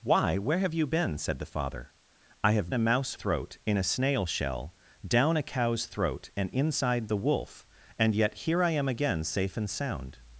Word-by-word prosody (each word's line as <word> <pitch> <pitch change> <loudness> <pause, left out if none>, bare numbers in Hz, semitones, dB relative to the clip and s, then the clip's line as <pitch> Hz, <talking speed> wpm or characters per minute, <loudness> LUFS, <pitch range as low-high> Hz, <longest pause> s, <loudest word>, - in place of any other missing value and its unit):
"Why, 95 - +3
where 145 - +1
have 185 -3 0
you 160 -2 +1
been?" 130 - 0
said - - -2
the - - -7
father. 70 -2 -6 0.5
"I 105 - +6
have 100 -6 0
a 125 - +1
mouse 120 +4 +2
throat, - - -3
in 105 -1 +3
a 95 - +1
snail 130 +4 +2
shell, 70 -2 -3 0.3
down 140 +7 +4
a 150 - +1
cow's 120 -3 0
throat, 95 - -3
and 95 -2 -1
inside 125 -4 0
the 105 - +1
wolf; 100 - -2 0.3
and 110 -1 +4
yet 105 0 +3
here 170 +2 +1
I 175 - +4
am 145 -3 +1
again 120 - 0
safe 95 +3 -2
and 105 -2 -2
sound." 95 - -5
115 Hz, 195 wpm, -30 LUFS, 95-140 Hz, 0.5 s, I